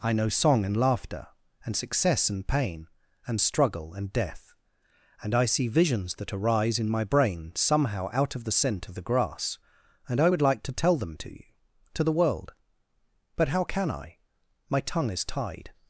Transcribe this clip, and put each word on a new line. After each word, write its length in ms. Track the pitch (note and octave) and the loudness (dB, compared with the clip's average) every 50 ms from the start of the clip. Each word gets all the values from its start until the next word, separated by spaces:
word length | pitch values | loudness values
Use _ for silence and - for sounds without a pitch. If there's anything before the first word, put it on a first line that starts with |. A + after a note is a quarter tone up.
| - | 2
I 100 | A#2 A#2 | 2 2
know 160 | G#2+ A2 A2 | 2 2 0
song 360 | - - - D#3 C#3 A2+ G2 | 0 2 4 4 4 4 2
and 100 | F#2+ G2+ | 2 2
laughter, 520 | A2 B2 C3 B2+ - - - E2+ C#2+ - - _ _ _ _ _ _ - | 2 2 2 2 0 -2 -10 -10 -12 -12 -14 _ _ _ _ _ _ -8
and 120 | A#2+ G#2+ | -6 -4
success 540 | - - B2 - - - F3+ C#3+ - - - | -4 -4 -4 -4 0 2 2 2 2 0 -2
and 180 | G2+ G2 F#2+ | -2 -2 0
pain, 400 | - - C#3+ C3+ G2 E2+ D#2+ D#2+ - _ _ _ _ _ _ _ | 0 0 2 0 -2 -4 -8 -14 -16 _ _ _ _ _ _ _
and 120 | - A#2 G#2 | -4 -2 0
struggle 540 | - - - - C#3+ A#2 - E2+ D#2 D#2+ | 0 0 4 2 2 2 2 -6 -10 -8
and 180 | F2 G2 G2 G2 | -8 -6 -8 -2
death; 440 | - B2 G2+ - - - _ _ _ _ _ _ _ _ _ _ _ _ _ _ _ - | 0 -2 -2 -2 -6 -12 _ _ _ _ _ _ _ _ _ _ _ _ _ _ _ -10
and 120 | - G#2 A2+ | -4 0 2
I 100 | A#2+ B2+ | 2 2
see 240 | A2+ - - C3 A2+ | 2 0 0 -2 2
visions 460 | A2 D#3 F3+ D#3 B2+ G#2 F#2 F2+ - | 4 4 4 4 2 0 -2 -4 -6
that 180 | - G2+ - | -8 -6 -6
arise 460 | - G2 G2+ A2+ A2+ G#2+ G#2+ A#2 A2 A2+ | -4 -2 0 2 2 4 2 2 0 0
in 100 | A2 G#2+ | 0 0
my 160 | A2 A2 A2 | 0 -2 0
brain 480 | G2 - C#3+ C3+ G#2+ F2+ E2+ D#2+ E2 - | 2 2 2 2 2 0 -4 -10 -8 -4
somehow 560 | - - - D3 D#3 D3 A2+ G2+ G2 F#2 - | -4 0 2 2 2 2 0 -2 -4 -4 -2
out 240 | - B2+ C#3+ - - | 0 -2 -2 0 -4
of 80 | B2 A2+ | -6 -4
the 80 | A2+ | -2
scent 340 | - - - C3 G#2+ F2+ - | -2 0 0 0 0 -2 -6
of 80 | - F2+ | -8 -10
the 80 | F#2 | -10
grass, 560 | F2 - A#2+ B2+ A2 D#2 D2 - - - - _ _ _ _ _ _ _ _ _ _ | -4 0 0 0 0 0 -4 -8 -8 -8 -8 _ _ _ _ _ _ _ _ _ _
and 140 | - B2 B2 | -4 0 4
I 100 | D#3 | 4
would 140 | F3+ F#3 D3+ | 4 4 4
like 220 | D3 C3+ C3+ A2+ - | 4 2 2 0 -4
to 100 | - B2 | -8 -4
tell 240 | - - F3 F3 | 2 2 2 4
them 180 | C#3 G#2 E2+ D#2 - | 2 0 -6 -6 -10
to 100 | - - | -10 -12
you, 160 | - - - _ _ _ _ _ _ _ _ _ - | -12 -16 -20 _ _ _ _ _ _ _ _ _ -2
to 100 | - D#3 | 0 0
the 80 | D#3 | 2
world. 420 | D#3 D#3+ F3 D3+ G2+ D#2 F2 - _ _ _ _ _ _ _ _ _ _ _ _ _ _ _ _ _ | 4 4 2 2 2 -2 -8 -14 _ _ _ _ _ _ _ _ _ _ _ _ _ _ _ _ _
But 100 | - D#3+ | 0 0
how 160 | C3 D3+ F#3 F3+ | 2 2 -2 -2
can 260 | - - G3 G3 D#3 | 0 -2 -2 0 -2
I? 280 | F2+ C#2+ - E2+ - _ _ _ _ _ _ _ _ _ _ | -4 -6 -8 -14 -18 _ _ _ _ _ _ _ _ _ _
My 140 | _ C#3 C#3 | _ -2 -2
tongue 300 | - - - E3+ D3+ A2+ | 0 0 -2 -2 0 0
is 120 | F#2 - - | -2 -4 -4
tied. 480 | - - C#3+ A#2+ F#2+ E2 - - - - _ _ | -4 -4 -4 -4 -4 -8 -10 -14 -18 -20 _ _